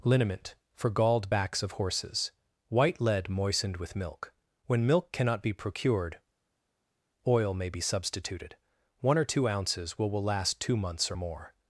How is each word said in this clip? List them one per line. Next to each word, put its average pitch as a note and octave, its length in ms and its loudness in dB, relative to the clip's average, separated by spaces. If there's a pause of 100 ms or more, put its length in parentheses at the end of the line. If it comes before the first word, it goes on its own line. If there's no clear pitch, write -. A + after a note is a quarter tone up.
Liniment A#2+ 520 2 (180)
for - 160 -2
Galled A2 400 2
Backs G2 340 0
of G2 120 -6
Horses. - 580 -4 (380)
White C3+ 320 2
lead G#2 260 2
moistened G2 500 -2
with F2+ 200 -8
milk. - 340 -8 (340)
When A#2 220 2
milk E3 240 2
cannot A#2 320 0
be A2 80 0
procured, G2 680 -2 (1080)
oil A2+ 260 4
may F#2 160 -2
be F2 120 -6
substituted. F2+ 720 -6 (460)
One C#3 180 4
or D#3 60 2
two C3+ 220 0
ounces F#2+ 520 -2
will G#2+ 120 0
will G2+ 120 -2
last G2+ 400 -2
two B2 160 0
months F2 340 -2
or F#2 60 -6
more. E2+ 420 -8 (140)